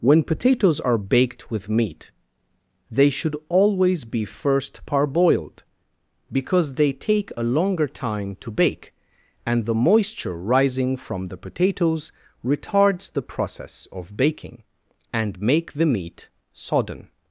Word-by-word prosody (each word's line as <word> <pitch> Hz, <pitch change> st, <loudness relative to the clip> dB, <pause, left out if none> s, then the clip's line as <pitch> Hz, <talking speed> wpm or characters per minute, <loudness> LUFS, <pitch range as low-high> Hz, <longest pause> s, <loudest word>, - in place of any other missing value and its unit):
When 150 Hz, +6 st, +6 dB
potatoes 195 Hz, -, +2 dB
are 120 Hz, -3 st, +2 dB
baked 120 Hz, +6 st, +1 dB
with 105 Hz, -2 st, -5 dB
meat, 110 Hz, -7 st, -1 dB, 0.8 s
they 140 Hz, +1 st, +4 dB
should 150 Hz, +2 st, -2 dB
always 185 Hz, -2 st, +3 dB
be 115 Hz, -1 st, -3 dB
first 135 Hz, +6 st, -2 dB
parboiled, 145 Hz, +5 st, +1 dB, 0.7 s
because 145 Hz, +2 st, +1 dB
they 145 Hz, +1 st, +3 dB
take 205 Hz, +9 st, -1 dB
a 120 Hz, -, -3 dB
longer 155 Hz, +6 st, +1 dB
time 105 Hz, -6 st, -5 dB
to 115 Hz, -, -10 dB
bake, 110 Hz, -, -1 dB, 0.5 s
and 120 Hz, -2 st, 0 dB
the 115 Hz, -, 0 dB
moisture 200 Hz, -, +2 dB
rising 130 Hz, +6 st, +1 dB
from 95 Hz, -6 st, -6 dB
the 90 Hz, -, -10 dB
potatoes 165 Hz, -, 0 dB, 0.3 s
retards 195 Hz, +8 st, +1 dB
the -, -, -1 dB
process -, -, -3 dB
of 95 Hz, +2 st, -11 dB
baking, 130 Hz, -4 st, -1 dB, 0.5 s
and 110 Hz, -4 st, -2 dB
make 145 Hz, -, +1 dB
the 160 Hz, +3 st, +1 dB
meat 100 Hz, -, -3 dB, 0.2 s
sodden. -, -, -1 dB
135 Hz, 130 wpm, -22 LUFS, 115-165 Hz, 0.8 s, When